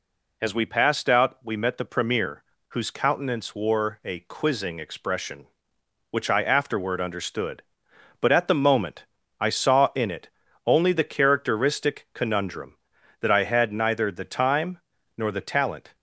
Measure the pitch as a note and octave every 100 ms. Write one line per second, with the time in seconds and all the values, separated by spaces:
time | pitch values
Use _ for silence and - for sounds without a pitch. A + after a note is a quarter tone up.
0 | _ _ _ _ A2 G#2+ A2+ A#2+ C3+ D3+
1 | - B2 B2+ _ A2+ G#2+ A#2+ - A#2+ -
2 | A#2 A#2+ F2 D2 _ _ _ B2 A2 -
3 | C#3 C#3 C3+ A#2 - G#2 G#2+ A2 G#2+ G#2+
4 | A2 F2 _ - D#3 A#2+ F#2+ E2 D2+ -
5 | G2 F#2 - C#2+ C#2+ _ _ _ _ _
6 | _ A#2 - G#2 F#2 C3+ - G#2+ F#2+ F2+
7 | F#2 E2+ - A2+ F2 C2 _ _ _ -
8 | - _ A#2+ D3 - D#3+ C#3 C3 E2 -
9 | - _ _ _ G#2+ - C#3 C3 C#3 C3+
10 | G#2+ E2 - _ _ _ - D3 F3+ D#3+
11 | - - C#3 C#3 C3 A2 C#3 - D3 -
12 | _ - A#2 G#2 G2 D#2+ C2+ _ _ _
13 | _ _ A2 G2+ F#2+ A#2+ A#2 G#2 A2+ A2+
14 | G#2+ F2+ F#2 - C3 D3 F3 F3 _ _
15 | _ - A2 G2 - C#3+ B2+ D#2 - _